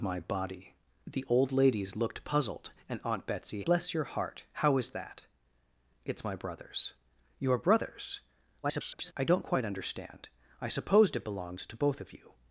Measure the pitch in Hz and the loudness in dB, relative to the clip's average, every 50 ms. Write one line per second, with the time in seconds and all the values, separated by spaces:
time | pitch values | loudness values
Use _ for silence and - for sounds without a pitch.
0 | 98 95 92 90 82 - 107 95 95 92 95 90 - - _ _ _ _ _ _ | -2 -2 -4 -4 -4 -4 -4 -2 -2 -4 -6 -12 -14 -20 _ _ _ _ _ _
1 | _ - - 139 131 - 120 123 135 131 135 135 135 135 117 104 98 98 - 107 | _ -6 -6 -6 0 4 4 4 4 4 4 6 6 6 6 4 -2 -2 0 0
2 | 117 110 - - - - - 147 139 110 82 - - - - - - - 127 107 | 0 0 -2 -8 -6 0 0 2 2 0 -4 -8 -10 -16 -16 -18 -8 -8 -8 -4
3 | - 117 113 98 - - 107 92 - - 117 101 98 - 175 165 - - - 160 | -2 -2 -2 -2 -2 -4 -4 -4 -4 -4 -6 -2 2 2 2 2 2 -2 -2 -4
4 | 143 - - 113 92 85 - - - _ _ - - 151 139 135 120 - - 95 | -4 -2 -2 -2 -4 -4 -6 -14 -20 _ _ 0 2 4 4 4 0 -2 -4 -8
5 | - - - - - _ _ _ _ _ _ _ _ _ _ _ _ _ _ _ | -10 -10 -14 -18 -20 _ _ _ _ _ _ _ _ _ _ _ _ _ _ _
6 | _ - 127 - - 107 98 92 - 92 85 - - - - - - - - _ | _ -6 -6 -4 -4 -6 -6 -4 -6 -8 -8 -8 -14 -8 -8 -6 -6 -6 -10 _
7 | _ _ _ _ _ _ _ _ 139 131 127 117 - 170 220 220 - - - - | _ _ _ _ _ _ _ _ 0 0 0 2 4 4 4 4 2 -4 -8 -12
8 | - - - - _ _ _ _ _ _ _ _ - 143 - 139 - - - - | -10 -10 -10 -12 _ _ _ _ _ _ _ _ -2 -2 -2 -2 -4 -6 -10 -6
9 | - - - - 139 131 175 185 - - 180 135 117 104 98 95 - - - - | -8 -6 -4 -2 2 2 2 2 2 0 0 0 0 -2 -4 -4 -6 -6 -8 -8
10 | 90 - - - - - _ _ _ _ _ _ 131 120 - 143 - - 190 214 | -10 -10 -12 -16 -18 -20 _ _ _ _ _ _ -4 -2 -2 -2 0 4 6 8
11 | 220 170 - 120 - 107 101 95 90 87 90 90 - - - 110 143 143 139 - | 8 6 4 -4 -4 -4 -4 -4 -4 -6 -8 -8 -10 -12 -4 0 0 0 0 -2
12 | 98 - - - - - - _ _ _ | -10 -12 -14 -20 -20 -20 -20 _ _ _